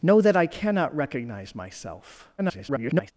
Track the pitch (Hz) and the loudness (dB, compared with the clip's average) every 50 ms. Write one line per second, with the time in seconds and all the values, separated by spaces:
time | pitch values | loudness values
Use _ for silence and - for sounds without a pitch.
0 | - 170 208 220 196 208 185 185 170 165 - - 202 214 208 190 165 - 151 151 | 6 6 6 8 8 6 6 4 2 2 -2 -4 -2 0 0 0 0 -2 -2 -4
1 | 143 135 - 127 120 120 110 101 95 98 - 110 90 95 - - - 90 82 92 | -4 -4 -4 -8 -8 -8 -10 -10 -12 -12 -12 -12 -12 -12 -14 -14 -14 -12 -14 -14
2 | - - - - - _ _ - 196 185 - 92 - - 139 123 113 131 - 180 | -16 -20 -20 -20 -20 _ _ -4 -4 -4 -4 -6 -6 -6 -4 -4 -2 0 0 -2
3 | 190 - _ | -2 -2 _